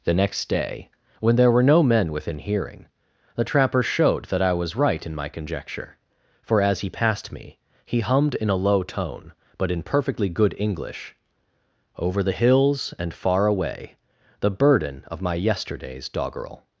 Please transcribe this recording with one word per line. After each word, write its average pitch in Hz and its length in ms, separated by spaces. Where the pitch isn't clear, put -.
"The 85 120
next 98 340
day, 55 400
when 117 160
there 123 160
were 120 120
no 151 200
men 117 280
within 78 280
hearing, 101 480
the 117 80
trapper 131 400
showed 110 420
that 92 160
I 92 120
was 87 220
right 113 300
in 80 100
my 73 140
conjecture, - 680
for 110 200
as 101 200
he 98 80
passed 110 420
me - 280
he 120 140
hummed 131 360
in 107 140
a 98 60
low 98 260
tone, 82 520
but 90 120
in 85 120
perfectly 110 460
good 95 280
English, 95 580
'Over 90 260
the 92 80
hills 135 680
and 85 160
far 95 320
away,' 85 520
the 104 120
burden 87 580
of 78 120
my 90 140
yesterday's 71 760
doggerel. 65 540